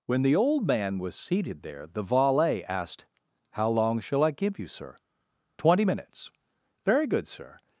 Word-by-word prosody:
When 125 +1 +1
the 135 +2 +4
old 285 +7 +2
man 95 -2 0
was 90 -1 -7
seated 180 - -4
there, 70 +1 -11
the 95 +6 -6
valet 135 - +2
asked: 95 -2 -6 0.5
"How 110 +1 -1
long 115 0 +1
shall 140 +6 0
I 155 - +4
give 200 +7 -3
you, - - -8
sir?" - - -14 0.6
"Twenty 175 +7 +4
minutes." 185 - -4 0.5
"Very 305 +2 +3
good, - - -1
sir." - - -15
135 Hz, 170 wpm, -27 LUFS, -, 0.6 s, the